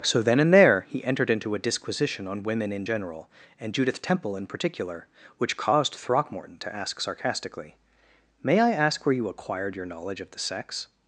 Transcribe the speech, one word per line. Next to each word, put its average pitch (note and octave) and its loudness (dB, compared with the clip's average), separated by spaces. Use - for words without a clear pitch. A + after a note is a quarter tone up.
So A#2 2
then A#2 4
and D#3+ 6
there D#3 8
he C3+ -6
entered B2+ 0
into A2 0
a G2+ -2
disquisition A2+ -4
on G2+ -6
women G#2+ -2
in G2 -6
general F#2+ -6
and A2 -8
Judith B2+ 0
Temple A2+ 0
in G2 -8
particular, F2+ -6
which - 0
caused C3+ 2
Throckmorton G#2+ -2
to - -8
ask G2 -6
sarcastically: F#2 -6
"May D#3 4
I A#3+ 4
ask D3+ 0
where C#3 4
you A#2 0
acquired F#2+ -6
your F#2 -8
knowledge F2+ -8
of F2+ -12
the - -16
sex?" - -8